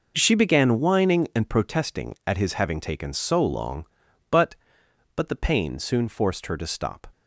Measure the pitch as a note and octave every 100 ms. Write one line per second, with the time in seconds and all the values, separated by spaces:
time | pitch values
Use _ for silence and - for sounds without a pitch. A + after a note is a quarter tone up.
0 | _ - - A3 G#3 D3+ C3 A2+ D#3+ F#3+
1 | F#3+ F3 D#3+ A2+ G#2+ A#2 G#2 D#3+ - -
2 | A#1+ - - F#2+ F#2+ - F2+ D#2 - D2+
3 | C#2+ C#2 - E3+ A#2 A#1 A1+ C#2 - _
4 | _ _ _ E3 E3+ - _ _ _ _
5 | _ - D#3+ C3+ - C#3 D2+ B1+ - A#2+
6 | A#2 - G2+ - - D#2 E2 - B1 -
7 | - _